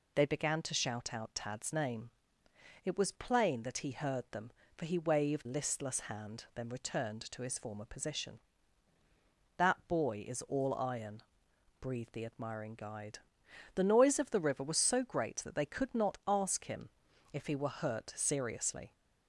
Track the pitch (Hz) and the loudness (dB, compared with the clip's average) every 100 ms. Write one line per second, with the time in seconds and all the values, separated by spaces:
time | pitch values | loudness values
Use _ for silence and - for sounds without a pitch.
0 | _ - 147 151 156 156 - 156 139 120 | _ 2 4 4 0 0 0 -2 0 -2
1 | - 117 110 - 107 107 - 156 139 113 | -4 -6 -6 -8 -8 -6 -4 -2 -2 -4
2 | 117 _ _ _ _ - - - 185 185 | -10 _ _ _ _ -20 -20 -6 -4 2
3 | 190 - - 247 208 123 120 - 143 123 | 0 0 2 4 4 2 -4 -4 -6 -2
4 | 147 131 - 107 113 - - - 156 175 | -2 -2 -4 -10 -10 -16 -20 -10 -2 0
5 | 160 151 147 147 120 143 - - 135 - | 4 4 4 0 -2 -2 -2 -2 -2 -4
6 | - 107 107 110 - - 117 127 - 165 | -4 -8 -8 -10 -10 -8 -6 -6 -2 -2
7 | 113 110 - - 123 - 120 104 113 135 | -2 -4 -10 -6 -6 -6 -6 -8 -10 -6
8 | 151 147 - 107 _ _ _ _ _ _ | -4 -4 -8 -12 _ _ _ _ _ _
9 | _ _ _ _ _ - 180 - - 170 | _ _ _ _ _ 4 4 4 0 2
10 | 139 104 104 123 - 139 135 - 127 123 | 2 0 -6 -8 -2 0 2 0 -2 -2
11 | 107 107 - _ _ _ _ _ 131 123 | -6 -12 -18 _ _ _ _ _ -4 -4
12 | 113 113 113 - 113 110 107 113 104 107 | -6 -8 -8 -6 -6 -4 -6 -8 -8 -8
13 | 107 - _ _ - - - - 190 220 | -10 -12 _ _ -20 -20 -6 2 8 10
14 | 277 285 277 208 151 131 139 160 - 247 | 8 6 2 2 2 0 0 2 4 2
15 | 254 143 110 - - - 151 - 269 233 | 0 0 0 -4 -4 -2 -2 -2 -2 2
16 | 208 - - 202 190 - - 104 117 _ | 0 0 2 2 2 -2 -2 -8 -8 _
17 | _ _ - 147 - 143 139 - 151 113 | _ _ -8 -8 -2 0 0 0 -2 -2
18 | - - - 143 120 - - - - _ | -6 -4 0 0 -2 -2 -4 -4 -12 _
19 | _ _ | _ _